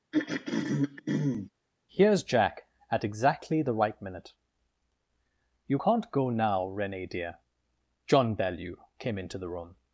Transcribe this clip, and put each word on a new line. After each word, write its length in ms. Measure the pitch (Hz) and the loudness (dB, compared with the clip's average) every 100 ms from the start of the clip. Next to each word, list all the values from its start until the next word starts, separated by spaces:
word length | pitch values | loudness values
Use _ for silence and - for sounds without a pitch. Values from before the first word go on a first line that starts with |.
| _ 302 - 277 - - - 147 143 143 - 147 147 113 95 _ _ _ _ | _ -4 -2 -8 -4 -4 0 0 0 -4 -4 0 0 -2 -6 _ _ _ _
Here's 300 | - 208 196 | 4 4 4
Jack 460 | - 123 98 - _ _ _ | 2 2 2 0 _ _ _
at 120 | 113 | -2
exactly 600 | 113 107 127 - - 156 | -2 2 2 2 -2 0
the 100 | 139 | 0
right 260 | 110 107 - | 2 0 -2
minute. 340 | 95 90 - _ _ _ _ _ _ _ _ _ _ _ _ _ - | -12 -12 -16 _ _ _ _ _ _ _ _ _ _ _ _ _ -2
You 140 | |
can't 360 | 139 190 233 - | 0 2 2 0
go 200 | 139 131 | 0 0
now, 340 | 113 110 95 | 2 2 2
'Rene 400 | 92 98 98 95 | -2 -4 -4 -4
dear." 360 | 92 92 85 - _ _ _ _ _ _ - | -6 -6 -6 -10 _ _ _ _ _ _ 2
John 260 | 143 117 | 4 4
Bellew 500 | 101 95 85 90 85 - _ | 0 -2 -4 -8 -12 -18 _
came 220 | 127 98 | -6 -6
Into 180 | 90 98 | -6 -8
the 140 | 90 | -8
room. 260 | 87 85 92 _ | -8 -10 -18 _